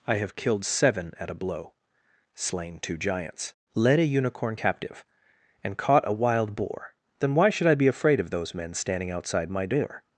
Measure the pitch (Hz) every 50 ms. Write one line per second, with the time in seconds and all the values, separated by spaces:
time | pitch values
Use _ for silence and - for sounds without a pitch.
0 | _ - 113 104 104 95 - - - 127 110 101 95 - - - 151 131 107 98
1 | 87 82 - - 85 82 85 85 92 92 87 78 82 - _ _ _ _ _ _
2 | _ _ _ _ _ _ _ - - - - 90 85 85 85 82 - - 87 78
3 | 85 98 92 92 85 - - - - - _ _ _ _ _ 110 110 123 139 165
4 | 165 151 135 135 123 123 - - - 113 113 - - 98 92 _ - - - -
5 | - _ _ _ _ _ _ _ _ _ _ _ - 98 98 - - - 139 147
6 | - 98 107 107 120 120 117 113 110 104 104 107 104 - - - - - _ _
7 | _ _ _ _ - 139 139 156 185 214 - - 170 170 151 139 139 135 120 -
8 | - 151 147 117 90 82 - 87 85 - - 87 85 82 85 - - - 92 90
9 | 92 90 87 87 - - - 90 85 85 95 95 95 92 127 147 117 - - -
10 | _ _ _